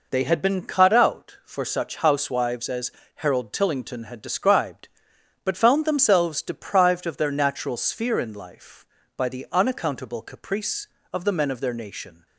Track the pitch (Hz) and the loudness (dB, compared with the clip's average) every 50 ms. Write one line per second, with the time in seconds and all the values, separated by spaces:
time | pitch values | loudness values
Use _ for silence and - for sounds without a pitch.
0 | _ _ - 131 127 127 165 151 160 190 196 185 170 - - - 185 185 208 240 | _ _ -2 -2 2 2 0 0 2 -2 -2 -2 -4 -4 4 4 6 6 6 6
1 | 220 131 - - _ - - - _ - - - 131 - - 135 123 - - - | 4 4 2 -4 _ -20 -20 -20 _ -12 -8 -6 -6 -4 -2 -4 -4 -4 -4 2
2 | - 156 147 139 - - 131 123 123 120 123 120 - - 127 123 123 - _ - | 2 2 2 2 -2 -4 -2 -2 0 -2 -2 -6 -6 -6 -6 -6 -6 -8 _ -14
3 | _ _ _ - - 147 135 127 120 110 - - 196 185 147 131 120 - 127 117 | _ _ _ -2 0 0 0 0 -2 -4 -2 -2 0 0 0 -4 -4 -6 -10 -10
4 | 113 98 120 110 - 123 - - - 196 202 156 113 98 85 _ - - _ _ | -10 -10 -12 -12 -10 -10 -10 0 4 4 4 4 2 -2 -10 _ -20 -20 _ _
5 | _ _ _ _ _ _ _ _ _ 190 180 - 226 233 269 311 302 320 302 277 | _ _ _ _ _ _ _ _ _ -4 0 4 6 6 6 4 2 0 0 2
6 | - - 202 175 175 170 151 - - - 156 _ - - - 190 180 180 180 175 | 4 4 6 4 4 0 -4 -6 -8 -8 -10 _ -10 0 4 4 6 6 4 2
7 | - 170 147 - 156 147 143 143 143 139 139 - - 143 123 113 - - - - | -4 -8 -2 -2 -2 -2 0 0 0 0 0 -2 -6 -4 -4 -4 -4 -6 -4 -4
8 | 226 247 233 170 127 110 104 101 92 90 - _ - - - - _ _ _ _ | -4 -2 0 -2 -2 -4 -6 -10 -12 -14 -16 _ -20 -20 -20 -20 _ _ _ _
9 | _ _ _ - 127 127 120 127 135 _ - 180 202 247 254 - - 156 135 - | _ _ _ -4 -4 -4 -4 -8 -10 _ 0 2 2 2 0 -2 -2 -4 -2 -4
10 | 131 104 123 113 - - - - - - 190 214 202 - - - - _ _ _ | -8 -8 -8 -10 -8 -12 -18 -16 -6 -4 -4 -4 -4 -6 -8 -8 -10 _ _ _
11 | _ _ - 180 175 202 185 160 147 139 131 117 135 127 120 117 110 101 - - | _ _ -6 -2 0 0 0 2 0 0 0 -2 -2 -2 -2 -4 -8 -10 -10 -12
12 | - 95 82 82 _ _ _ | -14 -14 -16 -20 _ _ _